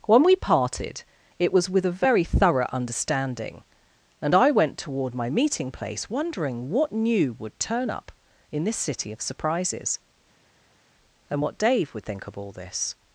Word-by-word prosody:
When 235 +6 +9
we 370 +2 +8
parted 375 - 0 0.3
it 175 - +1
was 185 -1 +4
with 185 0 +2
a - - 0
very 190 +2 +4
thorough 170 -8 +3
understanding, 125 0 -3 0.6
and 145 +4 +3
I 265 +10 +7
went 155 - +3
toward 135 -3 -5
my 120 0 -3
meeting 245 - 0
place - - -7
wondering 160 - -4
what 290 - +1
new 220 - +1
would 110 -1 -11
turn 240 +3 -1
up - - -7 0.4
in 150 +1 -2
this 220 +3 -1
city 130 -8 -3
of 110 - -10
surprises, 160 +6 -2 1.3
and 145 - -2
what 150 +1 -3
Dave 220 - +2
would 110 - -10
think 100 -3 -9
of - - -13
all 100 0 -9
this. 90 0 -4
155 Hz, 165 wpm, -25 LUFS, -, 1.3 s, When